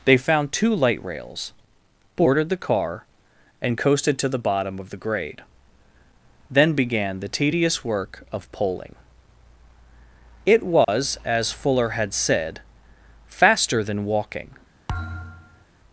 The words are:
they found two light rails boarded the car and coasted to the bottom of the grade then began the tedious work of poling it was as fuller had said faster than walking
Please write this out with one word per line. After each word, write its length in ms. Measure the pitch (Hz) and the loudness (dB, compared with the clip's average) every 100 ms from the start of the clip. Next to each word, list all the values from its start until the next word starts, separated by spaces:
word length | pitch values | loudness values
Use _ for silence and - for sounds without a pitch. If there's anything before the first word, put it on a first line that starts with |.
they 120 | - 131 | 6 4
found 340 | - 156 147 | 4 0 0
two 220 | - 226 | -2 0
light 300 | 208 127 90 | 2 0 0
rails 480 | 92 78 60 - - - _ _ _ _ _ | -6 -10 -12 -14 -14 -16 _ _ _ _ _
boarded 340 | - 165 139 156 | 0 2 4 0
the 80 | 185 | -4
car 460 | - 107 82 87 - _ _ _ _ _ | 0 0 0 -6 -14 _ _ _ _ _
and 180 | 123 117 | -4 0
coasted 400 | 139 143 - 135 | 2 2 2 0
to 100 | 135 | -2
the 100 | 131 | -2
bottom 400 | 110 98 98 95 | 0 0 -2 -8
of 100 | 95 | -10
the 80 | 98 | -8
grade 440 | 110 104 76 76 - _ _ _ _ _ _ _ _ _ - | -4 -4 -6 -12 -20 _ _ _ _ _ _ _ _ _ 0
then 240 | 127 156 | 4 4
began 460 | 143 123 113 98 95 | 4 0 -2 -2 -4
the 100 | 101 | -8
tedious 540 | - 147 170 165 - | -2 -2 0 -2 -2
work 400 | 117 104 95 - - | -4 -4 -4 -12 -10
of 200 | 104 - | -12 -10
poling 440 | - 98 90 - - - - _ _ - - - - - - - - - - | -4 -4 -4 -10 -20 -20 -20 _ _ -20 -20 -20 -20 -20 -20 -20 -20 -20 -4
it 180 | - 226 | 4 4
was 540 | 190 165 113 110 139 - | 6 4 4 2 -2 -6
as 260 | - 117 110 | -2 -2 -2
fuller 380 | - 143 127 113 | -2 0 2 0
had 240 | 113 104 | -2 -4
said 480 | - - 110 80 - - - - - - - - | -2 0 0 -2 -10 -20 -20 -20 -20 -20 -20 -20
faster 560 | - 185 220 - 117 | 4 4 4 0 0
than 220 | 104 101 | 0 -4
walking 540 | 101 107 104 - - - - _ - - 87 - - - - - _ _ - | 0 -2 -2 -12 -12 -20 -20 _ -8 -6 -6 -10 -14 -18 -20 -20 _ _ -20